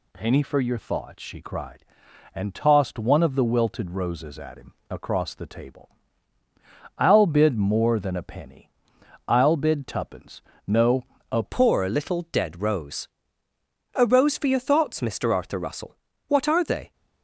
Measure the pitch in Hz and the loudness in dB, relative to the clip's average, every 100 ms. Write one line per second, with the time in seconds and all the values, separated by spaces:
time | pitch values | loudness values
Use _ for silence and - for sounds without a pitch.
0 | _ - 110 135 143 143 123 120 - 78 | _ -6 0 2 2 -2 -2 -6 -4 -6
1 | 60 - - 78 - 87 65 - _ _ | -6 -16 -14 -14 -8 -8 -8 -16 _ _
2 | _ - - 98 101 - 151 147 139 - | _ -20 -14 -6 -6 0 4 4 4 -2
3 | 110 151 165 131 117 120 113 - 92 90 | 2 4 2 2 2 2 0 -2 -6 -4
4 | 90 85 76 73 67 65 64 _ _ 92 | -4 -4 -10 -12 -12 -14 -20 _ _ -10
5 | - 98 87 - 82 - 69 - - _ | -4 -2 -4 -8 -12 -12 -14 -16 -20 _
6 | _ _ _ _ _ _ _ - - - | _ _ _ _ _ _ _ -20 -20 -2
7 | 139 214 196 147 151 113 101 107 113 113 | 4 6 6 4 4 2 0 2 2 0
8 | 95 90 - 90 67 65 _ _ _ _ | -2 -4 -6 -12 -14 -18 _ _ _ _
9 | - - - 120 139 160 156 156 131 - | -20 -18 0 2 4 2 0 -2 -4 -8
10 | 87 69 - - _ _ - 110 117 131 | -8 -12 -18 -20 _ _ 0 2 4 2
11 | - _ _ 120 107 - 254 123 95 127 | -4 _ _ -4 -4 2 2 4 0 -2
12 | - 175 170 - 85 85 104 98 73 - | -2 -6 -2 -4 -4 -4 -2 -2 -6 -12
13 | - _ _ _ _ _ _ _ _ - | -14 _ _ _ _ _ _ _ _ 0
14 | 240 254 285 - 277 254 - 294 311 - | 4 4 4 0 0 0 2 0 0 -4
15 | 113 - 117 95 - 95 85 - - _ | -4 -2 0 0 -2 -6 -6 -8 -14 _
16 | _ _ _ 277 302 330 339 85 - _ | _ _ _ 0 2 0 0 -4 -6 _
17 | _ _ | _ _